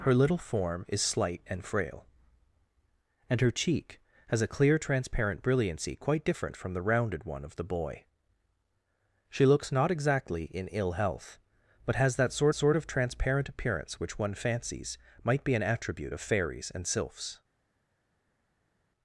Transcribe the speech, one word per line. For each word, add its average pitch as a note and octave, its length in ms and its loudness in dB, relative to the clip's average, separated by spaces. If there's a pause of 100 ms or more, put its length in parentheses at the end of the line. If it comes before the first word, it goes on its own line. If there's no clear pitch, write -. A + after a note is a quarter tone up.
Her C3 140 6
little D3 240 4
form F2+ 480 -2
is - 160 -2
slight F2+ 420 0
and F#2 180 -6
frail, - 440 -2 (1200)
and A#2+ 100 2
her B2 120 6
cheek - 500 -2 (280)
has A2 120 2
a G#2+ 60 2
clear D3 320 4
transparent B2 640 -2
brilliancy G2+ 520 0
quite D3+ 300 -2
different - 300 -2
from F#2 180 -6
the F2 80 -2
rounded G#2+ 420 0
one C#2+ 220 -8
of D2+ 100 -14
the G#2 80 -6
boy; E2+ 420 -4 (1200)
she - 160 4
looks C#3+ 260 4
not C#3+ 200 2
exactly C#3 540 -2
in F#2 240 -6
ill F#2 240 0
health, F2 440 -4 (480)
but - 120 0
has C3 180 2
that - 180 2
sort D3 220 4
sort D3+ 220 4
of D#3 100 -2
transparent C3 640 0
appearance - 500 -4
which - 200 -6
one G2+ 160 -2
fancies - 600 -4 (280)
might B2 200 2
be C3 120 2
an G#2+ 80 0
attribute F2 500 -2
of - 100 -6
fairies D#2 540 -2
and F2+ 140 -6
sylphs. - 500 -4 (1700)